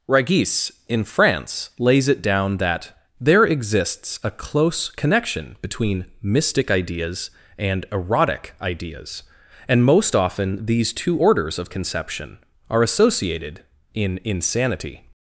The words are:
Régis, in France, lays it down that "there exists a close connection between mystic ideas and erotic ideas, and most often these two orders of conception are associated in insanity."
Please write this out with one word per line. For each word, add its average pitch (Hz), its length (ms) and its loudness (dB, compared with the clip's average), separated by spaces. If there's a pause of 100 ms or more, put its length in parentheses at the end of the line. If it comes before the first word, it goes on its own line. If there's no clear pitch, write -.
Régis, 135 600 2 (160)
in 117 160 0
France, 110 640 0 (100)
lays 127 280 4
it 143 140 2
down 98 360 2
that 87 400 -2 (220)
"there 170 260 6
exists 110 800 -2
a 107 80 -2
close - 580 -2
connection - 720 -2
between 101 440 -2 (160)
mystic 127 480 0
ideas 87 600 -2 (280)
and 95 340 -2
erotic 101 680 -2
ideas, 85 600 -8 (460)
and 123 160 4
most 151 320 4
often 98 500 0
these 117 260 0
two 175 260 -2
orders 131 440 0
of 87 100 -8
conception 80 680 -8 (320)
are 117 120 2
associated 87 800 0 (300)
in 95 300 -2
insanity." 98 840 -4 (160)